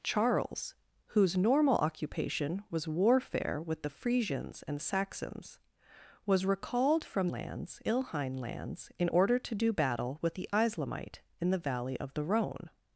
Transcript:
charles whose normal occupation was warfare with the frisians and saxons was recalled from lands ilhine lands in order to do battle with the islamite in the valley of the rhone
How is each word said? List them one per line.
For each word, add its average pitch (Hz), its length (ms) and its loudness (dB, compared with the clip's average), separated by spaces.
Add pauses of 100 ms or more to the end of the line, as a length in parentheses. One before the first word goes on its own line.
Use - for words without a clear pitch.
charles - 680 0 (340)
whose 190 300 4
normal 262 400 4
occupation 160 920 -2
was 165 160 -2
warfare 175 760 2
with 160 200 -4
the 147 60 -2
frisians 214 720 -2
and 147 180 -6
saxons - 800 -6 (680)
was 190 200 2
recalled 247 600 2
from 185 220 -2
lands - 580 -6
ilhine 151 520 -2
lands 117 600 -8
in 175 100 2
order 202 300 4
to 240 180 -4
do 226 180 2
battle 131 480 0
with 165 120 0
the - 200 -6
islamite 208 680 -2 (180)
in 180 120 2
the 185 60 2
valley 131 420 -2
of 139 160 -6
the 151 80 -2
rhone 175 460 -2 (260)